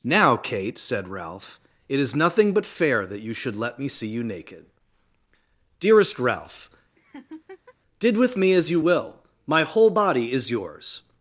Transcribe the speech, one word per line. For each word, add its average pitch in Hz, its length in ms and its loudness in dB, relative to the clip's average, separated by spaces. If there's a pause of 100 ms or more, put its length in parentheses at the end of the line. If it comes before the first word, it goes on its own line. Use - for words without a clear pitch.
"Now, 151 320 4
Kate," 104 440 -6
said 98 320 -6
Ralph, 90 480 -14 (280)
"it 135 120 -2
is 127 160 0
nothing 185 400 2
but 196 100 0
fair 123 400 0
that 101 160 -12
you 110 140 -8
should 113 200 -6
let 113 220 -6
me 139 100 -8
see 117 200 -2
you 113 160 -6
naked." 90 420 -12 (1120)
"Dearest 214 380 6
Ralph, 113 540 -4 (1300)
did 226 160 2
with 247 200 0
me 190 160 2
as 165 200 2
you 170 80 2
will; 147 420 0 (240)
my 160 160 2
whole 220 300 4
body 151 420 0
is 120 160 -2
yours." 90 540 -6 (180)